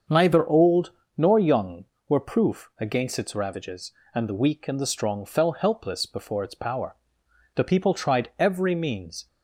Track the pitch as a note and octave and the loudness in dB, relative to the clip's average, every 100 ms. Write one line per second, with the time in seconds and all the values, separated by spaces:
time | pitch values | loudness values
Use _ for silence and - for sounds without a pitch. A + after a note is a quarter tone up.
0 | _ D#3+ F3+ E3 - D3+ F3 F3 F3 _ | _ 4 6 4 4 6 6 4 0 _
1 | _ - E3 A3 E3+ B2+ F#2+ E2+ - _ | _ 0 4 4 4 2 0 -12 -18 _
2 | _ D3 - A3+ F3+ G2 - _ A2 B2+ | _ -2 0 0 0 -2 -14 _ -4 -4
3 | C3 - G#2+ G#2 G2 F#2+ F#2+ F2+ - _ | -4 -6 -6 -6 -6 -6 -12 -14 -16 _
4 | _ A#2+ A2 G2 C#3 D3+ - C3+ C#3 - | _ -6 -4 0 -2 -2 -6 -6 -6 -4
5 | A2 G2+ F#2+ - E3 D#3 G3 A3 G2 F2+ | -4 -4 -4 0 0 0 -2 -2 -8 -8
6 | - - - G#2 G2 - - B2+ F2 - | -8 -10 -6 -6 -6 -8 -8 -6 -8 -12
7 | _ _ _ _ _ - - F#3 G3 F#3 | _ _ _ _ _ -4 0 0 0 -2
8 | - B2 A2+ - G3 F3+ F#3 F3 D#3+ G#2 | 0 0 -2 0 0 0 -2 -2 -4 -6
9 | E2+ - - _ | -10 -16 -18 _